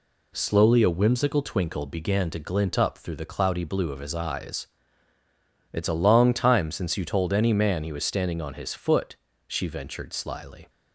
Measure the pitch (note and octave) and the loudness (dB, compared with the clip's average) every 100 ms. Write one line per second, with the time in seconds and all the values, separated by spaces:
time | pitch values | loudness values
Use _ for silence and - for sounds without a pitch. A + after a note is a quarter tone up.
0 | _ _ _ - - G2+ A2 A#2+ G2+ E2+ | _ _ _ -6 2 6 6 6 4 4
1 | G#2 B2 D3 D3 - G#2 E2+ D#2 D2 E2 | 2 2 2 0 0 -2 -2 -4 -6 -6
2 | D#2+ G2 F2 E2 D2+ F#2+ G2 A#2+ G#2 - | -2 0 0 -4 -2 0 0 0 0 -2
3 | - D2 D#2+ - F#2+ F2 E2 G2 E2+ C#2 | -10 -8 -8 0 0 0 -2 -2 -2 -4
4 | C#2+ E2 E2+ C#2 - - - _ _ _ | -6 -6 -4 -6 -6 -10 -10 _ _ _
5 | _ _ _ _ _ _ _ E2+ E2+ E2 | _ _ _ _ _ _ _ -6 -2 2
6 | F#2+ A#2 B2 B2 B2+ A#2 D#2+ - E2+ - | 6 6 6 4 4 2 0 -4 -4 -4
7 | E2+ G2+ F2+ G2+ A#2 G#2 G#2+ E2+ D#2 D2 | -2 -2 0 2 2 2 2 0 -4 -4
8 | - G2 F#2 E2 D2 C#2 C#2+ - - D#3 | -2 -2 -2 -2 -6 -8 -10 -6 0 0
9 | - - _ _ _ - E2+ D2+ C#2 - | 0 -20 _ _ _ -6 -4 -6 -8 -10
10 | - - - C#2+ C#2+ - - _ _ | -8 -8 -8 -8 -12 -18 -20 _ _